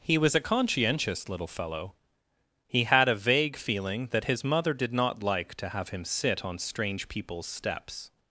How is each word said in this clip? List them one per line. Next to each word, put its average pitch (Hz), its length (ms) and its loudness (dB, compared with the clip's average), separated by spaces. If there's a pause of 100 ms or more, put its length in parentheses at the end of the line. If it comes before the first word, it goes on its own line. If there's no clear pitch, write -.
He 160 140 4
was 151 180 4
a 156 60 6
conscientious 139 880 0
little 85 180 -4
fellow. 82 460 -6 (720)
He 120 180 2
had 131 220 6
a 120 80 4
vague 131 400 2
feeling 101 520 -2
that 113 180 0
his 123 180 0
mother 160 300 2
did 127 180 -2
not 123 320 0
like 95 320 -2
to 95 140 -6
have 98 200 -4
him 90 140 -6
sit - 400 -2
on 90 140 -4
strange 98 500 -6
people's 87 400 -8
steps. - 640 -8 (200)